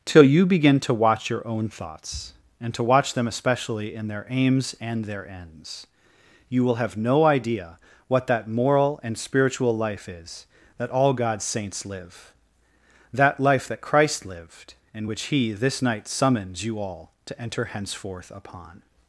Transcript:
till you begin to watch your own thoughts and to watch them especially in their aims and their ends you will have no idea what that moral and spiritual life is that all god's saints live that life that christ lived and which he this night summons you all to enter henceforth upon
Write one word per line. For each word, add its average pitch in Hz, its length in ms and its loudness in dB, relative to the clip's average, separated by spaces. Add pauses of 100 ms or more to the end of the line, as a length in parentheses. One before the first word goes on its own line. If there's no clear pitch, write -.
till 156 180 10
you 147 220 8
begin 147 360 6
to - 120 -2
watch 110 360 2
your 113 180 -6
own 113 200 -4
thoughts - 680 -12 (260)
and 117 140 -8
to 120 100 -4
watch 127 300 4
them 120 140 0
especially 110 680 -4
in 110 140 -8
their 104 220 -8
aims 131 520 0
and 113 240 -6
their 101 220 -8
ends 85 580 -16 (640)
you 123 140 0
will 123 120 2
have 107 220 -4
no 123 260 2
idea 113 540 0 (300)
what 127 200 0
that 113 220 0
moral 139 540 2
and 113 140 -6
spiritual 131 600 0
life 110 320 -6
is 87 360 -16 (320)
that 120 120 -6
all 135 240 2
god's 113 320 -2
saints 104 400 -8
live 95 480 -14 (800)
that 139 260 4
life 135 280 2
that 113 140 -10
christ - 440 2
lived 85 480 -16 (180)
and 107 160 -8
which 107 180 -6
he 123 280 0
this 117 300 -2
night 113 260 -2
summons 98 560 0
you 110 160 -6
all 87 320 -10 (140)
to - 120 -14
enter 117 280 -6
henceforth 95 680 -10
upon 90 500 -18 (240)